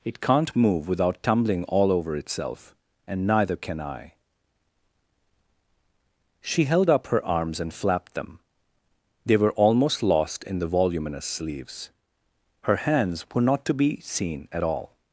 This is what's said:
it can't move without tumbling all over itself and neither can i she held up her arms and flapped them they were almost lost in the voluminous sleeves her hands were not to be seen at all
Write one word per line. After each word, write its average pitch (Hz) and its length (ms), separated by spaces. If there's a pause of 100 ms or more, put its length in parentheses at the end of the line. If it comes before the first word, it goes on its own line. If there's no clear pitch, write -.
it - 180
can't 147 340
move 95 320
without 90 340
tumbling 110 440
all 98 260
over 82 240
itself 69 600 (320)
and 95 200
neither 104 280
can 80 240
i 69 340 (2250)
she - 240
held 170 240
up 147 180
her - 160
arms 82 360
and 82 140
flapped 90 400
them - 260 (840)
they 110 120
were 104 140
almost 117 500
lost 80 420
in 92 160
the 85 80
voluminous 82 580
sleeves - 680 (680)
her 101 160
hands 107 560
were 123 80
not 131 240
to 156 80
be 143 280
seen 80 500
at 85 140
all - 320 (180)